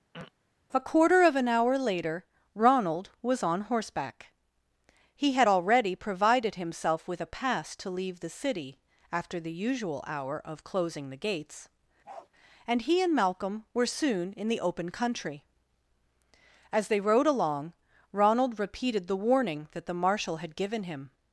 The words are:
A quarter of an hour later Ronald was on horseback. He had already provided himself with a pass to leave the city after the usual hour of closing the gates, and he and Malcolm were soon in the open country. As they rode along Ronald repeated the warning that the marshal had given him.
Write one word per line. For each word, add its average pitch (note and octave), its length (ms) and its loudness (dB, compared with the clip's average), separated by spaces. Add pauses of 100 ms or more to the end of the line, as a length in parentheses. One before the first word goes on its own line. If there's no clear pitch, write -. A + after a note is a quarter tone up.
(720)
A C4 60 2
quarter E4 420 6
of E4 140 6
an B3 140 2
hour A#3 280 2
later F3+ 460 -2 (320)
Ronald G3+ 540 4 (120)
was A#3+ 220 0
on F3+ 180 0
horseback. F#3+ 680 -4 (840)
He C#4+ 200 0
had B3+ 160 6
already G3 500 4
provided G#3+ 600 0
himself E3 520 -4
with F3 140 -6
a E3 40 -6
pass G#3+ 500 -6
to - 120 -10
leave F#3 320 -6
the E3+ 80 -8
city E3 500 -6 (320)
after F3 300 -6
the E3 120 -8
usual G3 540 -4
hour C#3+ 340 -6
of D#3+ 240 -14
closing E3 440 -4
the C3+ 80 -12
gates, E3+ 540 -8 (960)
and A#3 140 0
he E4+ 200 2
and F4 140 2
Malcolm G3+ 580 -2
were A#3+ 140 0
soon G3 460 -2
in G#3 160 -6
the A#3 100 0
open F3 320 -4
country. G3+ 540 -6 (1300)
As G#3 160 0
they G#3 120 2
rode A3+ 280 4
along D#3+ 460 0 (360)
Ronald A3 480 2
repeated G#3+ 480 -2
the G3 160 -2
warning G#3+ 500 0
that E3+ 140 -10
the F3 80 -4
marshal F3+ 440 0
had D#3+ 180 -12
given G3+ 260 -4
him. C#3+ 280 -10 (220)